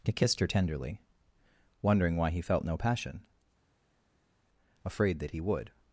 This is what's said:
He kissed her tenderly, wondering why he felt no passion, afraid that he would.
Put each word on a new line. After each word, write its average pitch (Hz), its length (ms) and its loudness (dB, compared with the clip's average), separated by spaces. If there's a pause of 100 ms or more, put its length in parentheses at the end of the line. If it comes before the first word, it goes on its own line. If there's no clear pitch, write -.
He - 80 2
kissed - 280 0
her 92 80 2
tenderly, 82 560 -2 (800)
wondering 92 340 4
why 82 140 2
he 87 120 -2
felt 87 260 0
no 80 120 -2
passion, 95 500 -4 (1600)
afraid 95 360 0
that 73 120 -6
he 80 100 -6
would. 82 300 -2 (220)